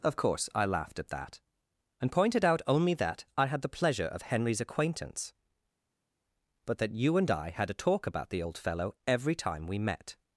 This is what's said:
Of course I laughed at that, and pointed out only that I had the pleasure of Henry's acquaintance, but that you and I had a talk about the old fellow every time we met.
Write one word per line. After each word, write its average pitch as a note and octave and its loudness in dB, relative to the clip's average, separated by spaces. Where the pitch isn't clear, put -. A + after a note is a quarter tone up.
Of D#3 0
course - 0
I G#2+ 2
laughed F2 -2
at D#2+ -8
that, C#2 -8
and C3 0
pointed A3 4
out E3 6
only E3+ 4
that E2+ -2
I C3+ 4
had C#3 -2
the C#3 -6
pleasure A#2 0
of - -6
Henry's A#2 0
acquaintance, - -2
but A#2 -2
that G#2+ -2
you C#3+ 2
and F3+ 4
I D#2+ -2
had F#2+ -2
a - -4
talk - 0
about D#2 -6
the F2 -2
old E2 -6
fellow F2 -2
every C3 0
time D#2+ -4
we G2 -2
met. G#2+ -4